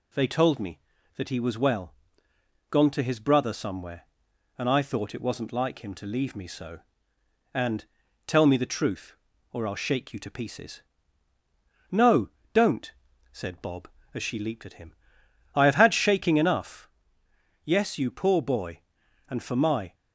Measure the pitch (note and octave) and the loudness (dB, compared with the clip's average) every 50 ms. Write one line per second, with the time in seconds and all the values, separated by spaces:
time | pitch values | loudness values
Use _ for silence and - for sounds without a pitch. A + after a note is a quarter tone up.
0 | _ _ _ D3 C3+ C3 - - E3 E3 C#3+ - G#2 F2 D#2+ _ _ _ _ _ | _ _ _ 0 0 0 4 4 4 4 4 0 -4 -6 -8 _ _ _ _ _
1 | _ _ _ - C3 - C3+ A#2+ A#2 B2 G#2+ A2 C3+ C#3 A#2+ G2+ F2+ - _ _ | _ _ _ -8 -6 -4 -2 -2 -2 -2 -2 2 2 2 2 0 -4 -10 _ _
2 | _ _ _ _ _ _ _ _ _ _ _ _ _ _ - D3 D3 D3 C#3 D#3 | _ _ _ _ _ _ _ _ _ _ _ _ _ _ 2 4 4 4 2 0
3 | B2+ B2 B2+ A2 G#2+ C#3 D3 D3 C3+ A#2 G2+ - - G#2 F#2+ F#2+ F2+ F2 E2+ E2 | -4 -4 -4 -4 2 2 2 4 2 0 -6 -6 -8 -8 -8 -8 -8 -10 -12 -14
4 | _ _ _ _ _ _ _ _ _ _ _ - B2 B2 C3+ C#3+ C3+ - - A2+ | _ _ _ _ _ _ _ _ _ _ _ -4 -2 2 2 2 0 0 -4 -4
5 | G#2 - - - A2+ B2 A2+ - A#2 G#2+ - A#2+ B2+ C3 C3 - - G2+ F#2 - | -4 -4 -8 -6 -4 -4 -4 -4 -8 -6 -4 -4 -4 -4 -6 -10 -12 -12 -12 -10
6 | G#2 G2+ A2 B2+ C#3 B2+ - G#2 F2+ F2 - - F2 D#2+ E2 D#2+ _ _ _ _ | -10 -6 -4 -4 -4 -4 -6 -10 -12 -12 -12 -14 -12 -14 -14 -16 _ _ _ _
7 | _ _ _ _ _ _ _ _ _ _ - C3+ B2 A#2+ A2 G#2+ - _ _ _ | _ _ _ _ _ _ _ _ _ _ -4 -4 -2 -2 -2 -4 -6 _ _ _
8 | _ _ _ _ _ - - D#3 D#3 D3 C3+ A#2+ B2+ - - - D#3+ A#2+ F#2 - | _ _ _ _ _ 0 4 6 6 6 6 4 2 -4 -2 -2 -2 -2 -2 -4
9 | - - _ _ _ _ _ _ _ _ - B2 A2+ G#2 G2+ - - - C#3+ B2+ | -10 -20 _ _ _ _ _ _ _ _ -8 -6 -4 -4 -4 -6 -4 -4 -4 -4
10 | C3+ - - G#2+ - G2+ _ - A#2 G#2+ - - E2+ - - - _ _ _ _ | -4 -8 -14 -12 -12 -12 _ -8 -10 -10 -10 -14 -16 -16 -16 -20 _ _ _ _
11 | _ _ _ _ _ _ _ _ _ _ _ _ _ _ _ _ _ _ F3+ G#3 | _ _ _ _ _ _ _ _ _ _ _ _ _ _ _ _ _ _ 2 4
12 | A#3+ B3 G#3 C3 G2 - _ _ _ _ _ A3 A#3 G3+ B2 - - - _ _ | 6 6 6 4 2 -2 _ _ _ _ _ 4 4 4 2 0 -6 -14 _ _
13 | _ _ _ _ _ _ _ - - F#2+ F2 - - F#2+ F2 F2+ - - _ - | _ _ _ _ _ _ _ -8 -8 -8 -8 -8 -8 -8 -8 -8 -12 -16 _ -20
14 | - _ - A#2 - - - G#2+ G#2 A2+ A2+ _ - F#2+ - - E2+ E2 - _ | -20 _ -10 -8 -8 -6 -6 -6 -6 -6 -6 _ -14 -18 -16 -16 -18 -20 -20 _
15 | _ _ _ _ _ _ _ _ _ _ _ D3 C#3 C#3+ C3+ D#3 A3 A3+ - - | _ _ _ _ _ _ _ _ _ _ _ 4 4 6 6 6 6 6 6 2
16 | - G#3 G3+ F#3+ - F3 D#3 D3+ D#3 F3+ D#3+ G#2 - - - - - _ _ _ | 2 2 2 2 2 2 4 4 4 2 2 0 -4 -8 -18 -20 -20 _ _ _
17 | _ _ _ _ _ _ _ _ _ _ _ _ _ D3+ E3 G3 G#3 - - - | _ _ _ _ _ _ _ _ _ _ _ _ _ 0 0 0 0 -2 -4 -4
18 | C3+ B2 - - - F#3+ F#3+ E3+ B2+ C#3+ C3 G#2+ F2+ E2+ E2+ _ _ _ _ _ | -4 -4 -4 0 0 2 2 2 2 0 -2 -2 -2 -6 -10 _ _ _ _ _
19 | _ _ _ _ _ _ B2 A#2+ - - B2+ B2 D3+ D#3+ D3 A2+ F#2+ F2 _ _ | _ _ _ _ _ _ -8 -8 -4 -2 0 0 2 2 0 -2 -4 -8 _ _
20 | _ _ | _ _